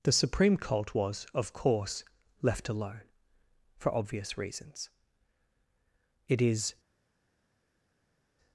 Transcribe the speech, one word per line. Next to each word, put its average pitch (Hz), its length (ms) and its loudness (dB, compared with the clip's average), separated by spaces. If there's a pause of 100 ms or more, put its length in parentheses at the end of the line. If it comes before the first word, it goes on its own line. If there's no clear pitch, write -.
The 151 80 2
supreme 185 460 4
cult 107 400 -2
was, 104 380 0
of 123 220 -2
course, 107 500 0 (380)
left 117 260 0
alone, 107 400 -8 (680)
for - 160 0
obvious 107 420 -4
reasons. - 540 -10 (1400)
It 123 160 2
is 113 320 2 (1800)